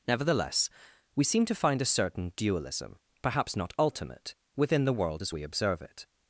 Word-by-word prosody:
Nevertheless, 145 +7 +2 0.5
we 145 - +4
seem 225 +11 +5
to 230 0 -1
find 145 -7 +2
a 130 - +5
certain 90 -1 +1
dualism, 90 -11 -3 0.2
perhaps - - -1
not 90 +2 -5
ultimate, 150 - -2 0.2
within 145 0 +3
the 135 - +3
world 85 -7 -3
as 95 -4 -3
we 80 -2 -7
observe 75 - -1
it. - - -15
120 Hz, 170 wpm, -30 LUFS, 85-145 Hz, 0.5 s, seem